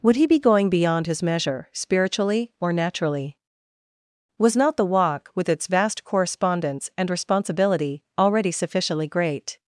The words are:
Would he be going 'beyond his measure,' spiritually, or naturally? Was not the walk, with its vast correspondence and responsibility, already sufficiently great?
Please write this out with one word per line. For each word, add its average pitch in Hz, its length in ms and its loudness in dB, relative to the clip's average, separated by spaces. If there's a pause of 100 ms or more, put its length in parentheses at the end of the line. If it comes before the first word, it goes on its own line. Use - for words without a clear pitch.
Would 233 120 6
he 294 100 4
be 320 140 2
going 208 320 4
'beyond 170 340 2
his 165 160 -4
measure,' 165 500 -4
spiritually, 202 880 -2
or 175 140 -2
naturally? 151 640 -4 (1000)
Was 226 160 4
not 285 200 2
the 208 100 2
walk, 175 500 0
with 180 120 -2
its 160 200 -2
vast 190 360 0
correspondence 175 920 -2
and 185 120 -2
responsibility, 175 920 -2 (160)
already 202 340 2
sufficiently 160 560 -2
great? 160 520 -4 (220)